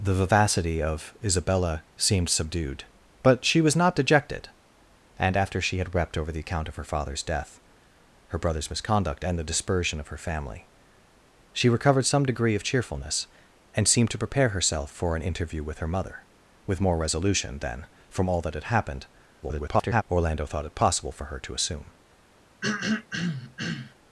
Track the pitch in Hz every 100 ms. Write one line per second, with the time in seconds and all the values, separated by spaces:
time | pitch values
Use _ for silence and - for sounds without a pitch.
0 | 101 92 92 104 104 - 85 80 78 78
1 | - - 107 87 85 95 87 80 - -
2 | - 98 85 - 78 85 73 67 - -
3 | _ - 131 120 - 165 156 156 175 175
4 | 131 147 - - - - _ _ _ _
5 | _ - 92 95 95 95 - 90 87 87
6 | 80 85 78 80 - 85 76 - 73 76
7 | 71 69 - 76 - - - - _ _
8 | _ - _ 104 87 78 - 87 - 107
9 | 85 71 82 85 78 80 - 92 85 78
10 | 76 69 - 78 67 55 - _ _ _
11 | _ _ _ _ _ - 123 117 143 131
12 | 127 143 135 117 117 101 - 131 - 71
13 | 67 - - - _ _ _ - 104 -
14 | 113 107 113 139 127 98 - 78 73 -
15 | 87 82 90 80 82 78 76 76 80 92
16 | 76 - - _ _ _ - 90 95 82
17 | 80 80 98 95 - 71 67 60 80 -
18 | - - 92 87 78 76 - 117 - 67
19 | - - - _ 67 73 73 107 - 110
20 | - 87 85 76 76 78 76 - 107 -
21 | - - 69 67 - 64 - 73 76 -
22 | _ _ _ _ _ _ - 202 - 220
23 | - 165 175 135 113 - - - 135 -
24 | _